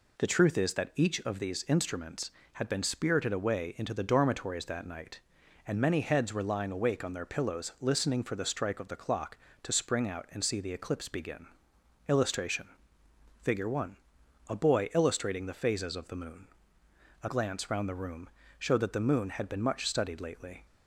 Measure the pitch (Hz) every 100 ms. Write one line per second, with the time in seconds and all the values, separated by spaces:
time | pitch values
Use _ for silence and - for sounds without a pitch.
0 | _ - - - 175 - 92 - 92 -
1 | 170 - 120 98 98 87 - 160 - 92
2 | 80 78 - - _ - 110 98 - -
3 | 160 165 120 98 104 104 85 - 110 107
4 | 98 127 139 117 98 87 - 87 87 82
5 | 80 - _ _ - - - 104 139 170
6 | - 147 113 107 101 101 98 92 120 98
7 | 92 90 87 - 120 85 - - 131 143
8 | 147 123 117 101 90 - 107 98 98 -
9 | - 104 73 - - - - 127 - 120
10 | 113 87 - 104 - 107 95 90 - 139
11 | - 90 82 73 85 - _ _ _ _
12 | - 139 127 - 90 - - - _ _
13 | _ _ - - - 101 101 139 92 101
14 | _ _ _ _ - 110 156 120 101 165
15 | 160 - 104 92 92 87 123 101 90 87
16 | 80 92 82 87 98 _ _ _ _ _
17 | - - 117 127 104 95 - 104 101 92
18 | 92 82 87 _ - - - 123 110 107
19 | 113 143 95 - 104 98 120 - - -
20 | 95 82 85 - 90 87 - _